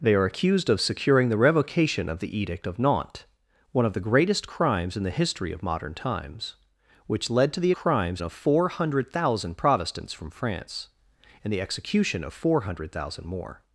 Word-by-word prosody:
They 110 Hz, -3 st, +6 dB
are 95 Hz, -1 st, +4 dB
accused 185 Hz, -, +2 dB
of -, -, +3 dB
securing 130 Hz, -3 st, +4 dB
the 110 Hz, -, +1 dB
revocation 145 Hz, -, +3 dB
of 80 Hz, +1 st, -5 dB
the 105 Hz, -, -6 dB
Edict 90 Hz, -4 st, -5 dB
of 90 Hz, +3 st, -7 dB
Nantes, 140 Hz, +3 st, 0 dB, 0.5 s
one 125 Hz, -, +3 dB
of 110 Hz, -, 0 dB
the -, -, -3 dB
greatest 160 Hz, -, +3 dB
crimes 95 Hz, -, 0 dB
in 100 Hz, -, -3 dB
the 95 Hz, -, -2 dB
history 170 Hz, +1 st, -1 dB
of 90 Hz, -, -11 dB
modern 80 Hz, -5 st, -5 dB
times, -, -, -6 dB, 0.5 s
which 110 Hz, +3 st, -2 dB
led 130 Hz, +5 st, +3 dB
to -, -, -3 dB
the 180 Hz, 0 st, +3 dB
crimes 90 Hz, -, 0 dB
of 85 Hz, -1 st, -5 dB
four 160 Hz, +5 st, +2 dB
hundred 140 Hz, -7 st, -2 dB
thousand 115 Hz, -, -1 dB
Protestants -, -, 0 dB
from -, -, -13 dB
France, -, -, -6 dB, 0.6 s
and 105 Hz, -, -4 dB
the 100 Hz, -, -1 dB
execution 200 Hz, -, -1 dB
of -, -, -10 dB
four 165 Hz, -2 st, +2 dB
hundred 80 Hz, -3 st, -8 dB
thousand -, -, -8 dB
more. 90 Hz, 0 st, -10 dB
120 Hz, 190 wpm, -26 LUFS, -, 0.6 s, They